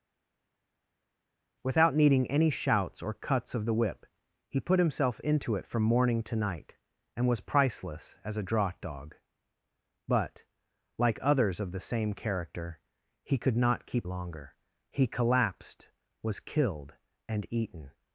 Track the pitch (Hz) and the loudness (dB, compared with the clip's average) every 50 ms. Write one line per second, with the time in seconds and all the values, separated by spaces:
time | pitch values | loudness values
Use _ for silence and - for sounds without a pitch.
0 | _ _ _ _ _ _ _ _ _ _ _ _ _ _ _ _ _ _ _ _ | _ _ _ _ _ _ _ _ _ _ _ _ _ _ _ _ _ _ _ _
1 | _ _ _ _ _ _ _ _ _ _ _ _ _ 131 127 160 160 160 127 151 | _ _ _ _ _ _ _ _ _ _ _ _ _ -2 2 4 4 4 6 6
2 | 151 147 139 131 127 - 135 147 - 131 - - - 139 120 104 95 82 - - | 6 6 6 4 2 0 2 2 2 2 0 0 0 2 2 2 2 0 -6 -6
3 | - 101 107 _ - - 131 127 - - - 117 104 117 110 113 117 95 - - | -6 -6 -6 _ -4 -2 -2 -2 -2 -2 -4 -2 0 0 2 2 2 0 -2 -6
4 | - _ _ _ _ _ _ _ _ _ - 139 - - 185 180 180 160 - - | -16 _ _ _ _ _ _ _ _ _ -4 -4 0 2 2 4 4 2 2 0
5 | 143 127 117 - - 151 151 147 - - 107 90 - - - 113 107 110 117 123 | 0 0 0 -2 0 0 0 0 2 0 -2 -2 -2 -2 0 0 2 4 4 4
6 | 123 123 117 113 110 - 117 110 107 101 90 76 - - - _ _ _ _ _ | 4 2 2 0 -2 -2 -2 0 0 -2 -4 -6 -10 -18 -20 _ _ _ _ _
7 | _ _ _ 107 123 123 123 110 - - - 143 139 131 - - - 87 76 76 | _ _ _ 0 2 2 0 0 -2 0 2 2 2 2 -2 -4 -8 -8 -8 -8
8 | - - - _ _ 107 104 107 98 90 113 110 101 92 87 _ - 82 73 69 | -12 -16 -18 _ _ -4 -4 -4 -2 0 0 0 0 0 -2 _ -8 -8 -8 -8
9 | 71 78 - _ _ _ _ _ _ _ _ _ _ _ _ _ _ _ _ _ | -12 -14 -18 _ _ _ _ _ _ _ _ _ _ _ _ _ _ _ _ _
10 | _ - 127 113 90 - _ - _ _ _ _ _ _ _ _ _ _ _ - | _ 2 2 2 2 0 _ -16 _ _ _ _ _ _ _ _ _ _ _ 0
11 | 120 120 110 - - 139 147 135 117 98 90 - 104 90 87 92 - - 123 113 | 2 2 2 0 0 2 4 4 4 2 2 -2 -4 -4 -4 -6 -4 -2 -2 0
12 | 110 107 101 - - 113 98 90 85 - - 87 85 85 78 _ _ _ _ _ | 0 0 -2 -2 -4 -2 -2 -2 -4 -6 -6 -6 -6 -6 -8 _ _ _ _ _
13 | _ _ _ _ _ - 139 123 - 139 110 120 123 120 123 - - - - 120 | _ _ _ _ _ -2 -2 0 2 0 2 2 2 2 0 -2 -4 -4 -4 -4
14 | - 90 90 90 90 87 82 76 71 73 _ _ _ _ _ _ _ _ - - | -4 -4 -6 -6 -6 -6 -8 -10 -12 -16 _ _ _ _ _ _ _ _ 0 0
15 | 135 120 - - 120 117 123 127 117 98 90 _ - - - _ - _ _ _ | 0 0 0 -2 0 2 2 2 2 0 -2 _ -14 -16 -14 _ -18 _ _ _
16 | _ _ _ _ - 110 104 - _ - - 156 139 104 82 76 71 71 - _ | _ _ _ _ -6 -4 -4 -4 _ -4 -2 0 0 0 -2 -6 -10 -14 -18 _
17 | _ _ _ _ _ - 110 104 104 - 117 117 113 - - 82 71 65 _ _ | _ _ _ _ _ -4 -4 -4 -4 -2 -2 -4 -4 -4 -6 -14 -14 -14 _ _
18 | _ _ | _ _